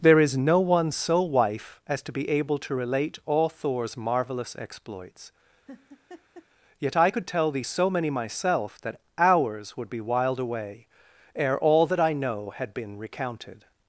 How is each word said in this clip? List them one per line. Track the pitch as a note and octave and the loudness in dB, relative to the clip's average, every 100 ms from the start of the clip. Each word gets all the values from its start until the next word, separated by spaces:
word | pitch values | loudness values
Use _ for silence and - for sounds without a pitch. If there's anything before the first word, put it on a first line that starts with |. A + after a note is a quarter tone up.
There | D#3+ D#3 | 10 8
is | D3 | 6
no | C3 C#3 F3 | 2 2 2
one | F3+ F3 D#3+ | 4 2 2
so | - - E3+ | -4 0 0
wife | F3+ C3+ G#2+ A2 - - - | 2 2 2 -2 -12 -20 -6
as | C#3+ | -6
to | - | -4
be | A#2+ D3 | -6 -2
able | D3+ C#3+ C#3+ | -2 0 -4
to | - | -2
relate | C3 B2 C3+ D#3 - - | -4 -2 -2 -2 -8 -2
all | D3+ D#3+ | 0 0
Thor's | - D3 B2 A2+ - | -2 -4 -2 -4 -6
marvellous | A2+ B2 B2 B2+ A#2 - | 0 0 0 -6 -8 -10
exploits, | A2+ - - F#2+ F2+ - - _ _ _ - B3 _ C#4+ _ F4 _ F4 _ _ _ _ | -12 -14 -12 -12 -12 -18 -20 _ _ _ -20 -20 _ -20 _ -20 _ -20 _ _ _ _
yet | C#3 F3 | -2 2
I | F3 | 2
could | A#3+ F#3 | 2 -4
tell | F3 D#3 | -2 0
thee | C3+ | -2
so | A#2 - F#3 | -4 0 0
many | F#3 D#3 | 2 -2
myself | C3+ A2 - F#3 D#3+ G#2 - | -4 -6 -4 0 0 -2 -8
that | A#2 - _ - | -10 -10 _ 2
hours | F3+ F3 B2 G#2+ G#2 | 4 6 2 -4 -10
would | - A2 | -10 -8
be | A#2 | -6
whiled | A2 B2 C3 C3 | -2 0 0 -2
away | B2 A#2 G#2 G#2+ _ _ _ _ _ | -4 -4 -6 -12 _ _ _ _ _
ere | - C#3 C3+ | -2 0 2
all | D#3 D#3 D#3+ | 4 4 4
that | F3+ | 2
I | D#3+ | 2
know | D3 C3+ G#2+ G#2 | 0 -2 -4 -8
had | - B2 | -8 -8
been | B2 G#2+ G2+ | -8 -10 -12
recounted." | A2 - B2+ A2+ - G#2 _ _ | -12 -6 -6 -6 -14 -18 _ _